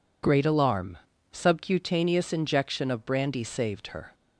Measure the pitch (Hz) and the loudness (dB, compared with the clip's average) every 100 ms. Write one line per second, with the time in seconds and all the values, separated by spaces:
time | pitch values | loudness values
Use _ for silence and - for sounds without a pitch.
0 | _ _ 160 143 147 151 135 98 92 87 | _ _ 2 4 4 4 2 2 -4 -12
1 | _ _ _ - 175 170 - 180 - 170 | _ _ _ 0 2 2 0 -2 0 0
2 | 175 175 - 165 151 143 135 - 135 120 | 2 2 0 -2 0 0 0 -4 -2 -2
3 | - 135 139 131 113 - 113 98 - 80 | -2 -2 0 -4 -6 -4 -4 -4 -10 -12
4 | 80 _ _ | -14 _ _